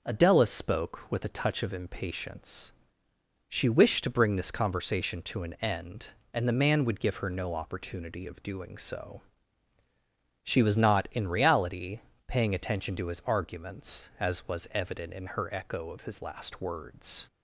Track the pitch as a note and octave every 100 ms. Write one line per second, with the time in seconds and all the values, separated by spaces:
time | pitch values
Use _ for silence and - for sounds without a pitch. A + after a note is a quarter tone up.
0 | - A2 F3 F3 A2+ - - E2 E2+ -
1 | - G#2 A2 - A2 - G2+ F#2 F2+ -
2 | F2 - - - - - - _ _ _
3 | _ _ _ _ _ - B2+ A#2+ A#3 -
4 | C3+ B2 A2 G2 - - G#2+ F2+ - G2
5 | - F2 - G#2 E2+ F2 A2+ E2+ F2 G#2
6 | - - _ A#2+ A#2+ A#2+ C#3+ D3+ A#2+ G#2+
7 | G#2 - F#2+ F#2 F2+ E2 E2 F#2 - F#2
8 | E2 F2 F#2 - - F#2+ F2+ G2 - E2
9 | - - - _ _ _ _ _ _ _
10 | _ _ _ _ - - G#2+ G#2 A2 G2+
11 | - B2 F#2+ F2+ D3 C3 F2 F#2 F2+ G#2+
12 | - _ - B2+ A2 F#2 - G#2 - F2+
13 | F2 F2 - G#2+ E2 E2+ F2 G2 - -
14 | - - F#2 F2+ - E2+ - G#2 F#2 F#2
15 | E2 F#2 F#2 - F2+ F#2+ - F#2 E2 F2
16 | - - D#2+ - - - F2+ E2+ - -
17 | - - - _